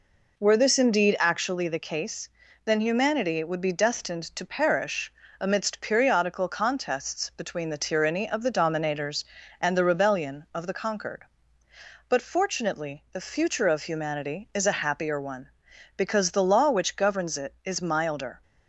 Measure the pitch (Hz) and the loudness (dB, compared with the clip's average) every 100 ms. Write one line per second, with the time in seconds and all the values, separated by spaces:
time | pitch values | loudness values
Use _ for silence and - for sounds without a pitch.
0 | _ _ _ _ 208 220 269 - 247 214 | _ _ _ _ 4 6 6 6 4 6
1 | 208 - 170 165 - 180 175 160 - 156 | 4 4 2 2 -2 -2 -2 -4 -4 -6
2 | 208 - - _ _ _ - 214 220 233 | -6 -10 -14 _ _ _ 0 2 2 2
3 | 277 302 175 160 160 180 185 170 - - | 2 2 0 -2 -2 -2 -2 2 0 0
4 | - 170 165 - 190 - 302 147 143 - | -6 -8 -8 -12 -10 0 2 2 -2 -6
5 | - _ - - 190 202 - - - 220 | -8 _ -20 -6 0 0 0 -6 -2 2
6 | 262 185 175 - 180 - 220 269 - 135 | 4 2 0 -2 -6 -2 -2 -2 -6 -6
7 | - - - - - 175 165 147 - 156 | -6 -8 -10 -10 -10 -6 -6 -6 -2 2
8 | 156 175 214 220 247 208 165 160 156 147 | 2 0 -4 -2 -2 2 2 2 -2 -2
9 | 147 147 - - - - 175 180 180 175 | -4 -6 -10 -20 -20 -4 0 4 2 4
10 | 208 196 143 143 156 170 175 175 220 214 | 2 2 -2 -8 -10 -8 -8 -6 -6 -6
11 | - - - _ _ _ _ - - - | -10 -12 -20 _ _ _ _ -20 -20 -20
12 | _ 247 - 339 392 - 220 143 147 143 | _ 0 2 0 0 0 -4 -4 -8 -10
13 | _ 185 - - 320 - 196 151 - 156 | _ -12 -8 -2 -2 2 2 2 -2 -4
14 | 151 147 143 165 214 202 190 160 147 143 | -4 -4 -6 -8 -6 -2 0 0 -2 -2
15 | 156 147 139 127 135 _ _ - - - | -2 -4 -6 -12 -16 _ _ -20 -20 -4
16 | 190 208 180 202 185 208 294 214 170 - | 0 2 2 2 4 6 6 2 0 0
17 | 196 196 175 143 139 _ 190 170 175 156 | 0 0 -4 -6 -8 _ -8 -4 -2 0
18 | 165 147 127 - _ _ | 0 -4 -8 -12 _ _